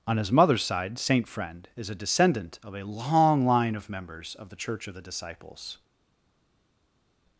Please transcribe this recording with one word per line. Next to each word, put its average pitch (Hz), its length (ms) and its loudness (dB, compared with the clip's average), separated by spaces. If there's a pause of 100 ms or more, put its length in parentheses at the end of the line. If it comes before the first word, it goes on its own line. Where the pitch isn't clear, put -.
On 113 100 2
his 101 140 0
mother's 143 320 6
side 95 340 -4
Saint 120 300 2
Friend 87 480 -10
is 107 160 -8
a 107 40 -6
descendant 104 680 2
of 101 100 -12
a 98 120 -8
long 139 600 2
line 120 300 4
of 104 120 -10
members 82 520 -10
of 101 100 -14
the 95 60 -14
Church 110 320 -8
of 95 80 -12
the 92 60 -12
Disciples. - 760 -12 (1600)